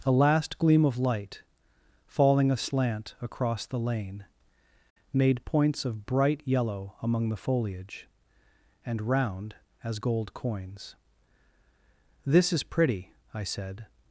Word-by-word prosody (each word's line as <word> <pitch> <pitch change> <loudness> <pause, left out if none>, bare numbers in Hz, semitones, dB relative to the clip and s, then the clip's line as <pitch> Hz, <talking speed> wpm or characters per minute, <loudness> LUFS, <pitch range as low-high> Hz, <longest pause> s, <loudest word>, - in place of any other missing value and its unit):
A 135 - +3
last 145 +4 +4
gleam 155 -1 +6
of 135 -5 +2
light, 120 -6 -2 0.6
falling 140 -1 +4
aslant 120 -4 -1
across 115 -2 -3
the 130 - -5
lane, 105 -4 -4 0.9
made 130 -2 +3
points 150 -2 +1
of 110 -4 -6
bright 140 +3 +2
yellow 110 -8 -2
among 115 -1 0
the 110 - -3
foliage, 100 -5 -4 0.8
and 115 -2 -4
round 110 -4 -2 0.3
as 115 -2 -5
gold 110 -3 -3
coins. 100 -4 -8 1.3
"This 175 +5 +5
is 160 - +1
pretty," 120 - 0 0.2
I 110 - -6
said. 100 +2 -7
120 Hz, 120 wpm, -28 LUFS, 105-135 Hz, 1.3 s, gleam